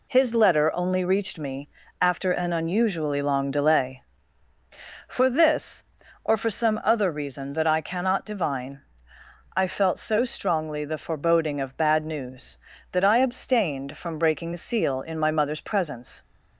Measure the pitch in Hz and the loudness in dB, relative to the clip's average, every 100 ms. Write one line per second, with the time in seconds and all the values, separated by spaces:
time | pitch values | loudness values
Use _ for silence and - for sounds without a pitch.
0 | _ 254 254 226 208 156 151 - 180 185 | _ 2 4 4 4 6 2 0 0 0
1 | 180 196 196 - 143 135 143 _ - _ | 2 0 0 -6 -6 -6 -10 _ -20 _
2 | 180 175 185 175 175 170 165 196 233 170 | 0 0 -2 0 0 0 0 2 0 0
3 | 151 143 143 139 139 143 147 156 131 131 | -2 0 0 0 0 2 4 4 0 -10
4 | _ _ _ _ _ _ _ - - - | _ _ _ _ _ _ _ -20 -20 -20
5 | - - 262 247 311 135 - - _ _ | -10 0 2 4 4 4 -2 -4 _ _
6 | - - - 214 226 - 226 214 - 226 | -20 -10 -2 0 0 0 0 0 0 2
7 | 196 151 143 135 139 147 156 160 - 180 | 0 -2 -6 -6 -6 0 2 0 -2 -4
8 | 185 190 - 208 160 135 127 139 _ _ | -2 -2 -4 -4 -2 -2 -6 -12 _ _
9 | - - - - _ - 185 - 190 202 | -20 -20 -20 -20 _ -2 -2 2 0 2
10 | - 220 247 - 196 160 156 151 147 156 | 0 0 0 -2 0 0 -2 -6 -4 -6
11 | - 156 165 170 151 143 135 - 156 156 | -4 -2 2 2 2 -4 -6 0 2 2
12 | 156 156 127 135 - - - - _ 180 | 0 -6 -6 -10 -12 -12 -16 -20 _ 0
13 | 196 233 262 - - 247 175 135 139 151 | 2 4 2 -2 0 2 2 -4 -8 -8
14 | 170 160 160 151 170 175 - 233 156 131 | -8 0 0 0 -4 -2 0 0 0 0
15 | - 160 156 156 143 151 - 208 156 120 | -4 -2 0 2 0 -4 -2 -2 -2 -6
16 | 123 - _ _ _ | -8 -8 _ _ _